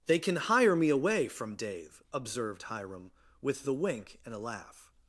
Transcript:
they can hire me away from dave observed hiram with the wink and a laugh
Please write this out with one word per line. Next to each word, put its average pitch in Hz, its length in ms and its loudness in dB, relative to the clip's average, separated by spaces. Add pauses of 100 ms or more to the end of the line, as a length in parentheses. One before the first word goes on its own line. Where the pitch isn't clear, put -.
they 165 140 4
can 180 160 0
hire 220 400 6
me 160 140 4
away 147 380 2
from 107 280 -8
dave 92 460 -8 (100)
observed 113 520 -6
hiram 95 480 -10 (300)
with 135 220 -2
the 139 100 0
wink 139 520 -4
and 120 80 -10
a 107 40 -8
laugh 107 540 -12 (160)